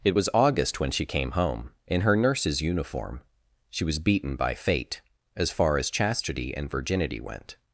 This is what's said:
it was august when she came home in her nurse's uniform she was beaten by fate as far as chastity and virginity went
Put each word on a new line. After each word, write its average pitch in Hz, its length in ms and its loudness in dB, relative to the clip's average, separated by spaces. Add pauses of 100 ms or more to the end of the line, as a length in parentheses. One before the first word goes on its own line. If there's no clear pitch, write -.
it 95 120 4
was 95 200 2
august 120 460 2
when 69 120 0
she - 140 -2
came 65 260 -2
home 64 400 -2 (140)
in 90 160 0
her 104 140 6
nurse's 110 460 2
uniform 71 600 -4 (480)
she - 140 -4
was 76 160 0
beaten 80 360 2
by 64 180 0
fate - 480 -2 (340)
as 87 160 0
far 76 260 2
as 69 120 -2
chastity 71 640 -2
and 71 140 -6
virginity 67 500 -2
went - 380 -12 (160)